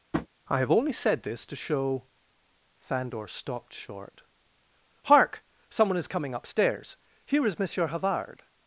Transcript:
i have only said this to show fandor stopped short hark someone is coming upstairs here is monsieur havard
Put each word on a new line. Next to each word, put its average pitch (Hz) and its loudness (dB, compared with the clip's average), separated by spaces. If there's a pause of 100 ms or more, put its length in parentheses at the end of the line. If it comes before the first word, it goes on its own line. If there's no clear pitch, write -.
(500)
i 135 0
have 127 2
only 254 4
said 180 0
this 117 -8
to 143 -10
show 135 -2 (760)
fandor 123 -6
stopped - -10
short - -14 (800)
hark - 6 (260)
someone 190 2
is 165 -4
coming 147 -4
upstairs 123 -2 (300)
here 285 2
is 196 0
monsieur 180 0
havard 165 -4 (240)